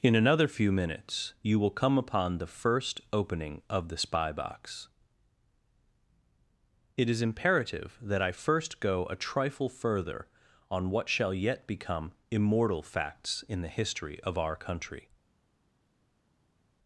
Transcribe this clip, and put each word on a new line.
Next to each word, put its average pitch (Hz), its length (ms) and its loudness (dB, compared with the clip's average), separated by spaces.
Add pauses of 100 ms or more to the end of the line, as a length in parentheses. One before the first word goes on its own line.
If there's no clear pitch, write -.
In 120 140 8
another 143 320 6
few 104 240 2
minutes - 720 -2
you 107 160 4
will 101 100 4
come 135 300 2
upon 90 400 0
the 87 80 -4
first - 540 -2 (120)
opening 80 560 -2
of 87 200 -2
the 82 80 -6
Spy 80 340 -2
box. - 580 -10 (2000)
It 123 100 4
is 117 140 2
imperative 117 800 0
that 101 180 0
I 92 120 2
first - 480 -2
go 92 260 0
a 90 100 -6
trifle 135 540 -2
further 95 580 -2 (440)
on 92 180 0
what 101 180 0
shall 98 280 0
yet 101 320 -2
become 87 460 -4 (180)
immortal 104 500 4
facts - 680 -6
in 95 140 -4
the 85 60 -6
history 80 540 -4
of 87 180 -2
our 80 160 0
country. - 560 -8 (1700)